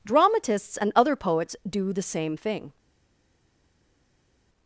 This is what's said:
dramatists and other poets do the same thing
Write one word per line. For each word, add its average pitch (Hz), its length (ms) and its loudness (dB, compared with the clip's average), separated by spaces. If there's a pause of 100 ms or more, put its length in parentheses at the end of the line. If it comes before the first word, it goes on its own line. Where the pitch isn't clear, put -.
dramatists 302 720 2
and 208 200 -2
other 247 220 4
poets 165 400 -2 (120)
do 190 220 -4
the 190 120 -4
same 156 340 -6
thing 165 380 -8 (1900)